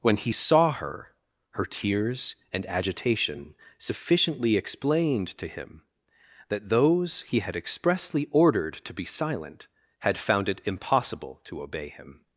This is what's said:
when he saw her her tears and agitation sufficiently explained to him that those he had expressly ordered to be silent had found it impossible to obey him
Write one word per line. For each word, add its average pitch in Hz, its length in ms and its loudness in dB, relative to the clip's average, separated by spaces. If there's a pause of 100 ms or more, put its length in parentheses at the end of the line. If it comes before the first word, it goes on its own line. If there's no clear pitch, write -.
when 110 160 4
he 113 160 -2
saw 160 400 4
her - 420 -10 (380)
her 92 140 -2
tears 104 680 -2 (160)
and 95 140 -4
agitation 92 880 -2 (240)
sufficiently 131 760 0
explained 139 720 0 (100)
to 82 100 -8
him - 360 -12 (640)
that 104 220 -4
those 160 540 4
he - 180 0
had 87 160 -6
expressly 160 760 -2
ordered 113 420 4 (100)
to - 100 -12
be 87 100 -6
silent 95 640 -6 (320)
had 98 180 0
found 101 300 2
it 98 180 -4
impossible 92 800 -2
to 78 180 -10
obey 73 260 -8
him - 340 -18 (140)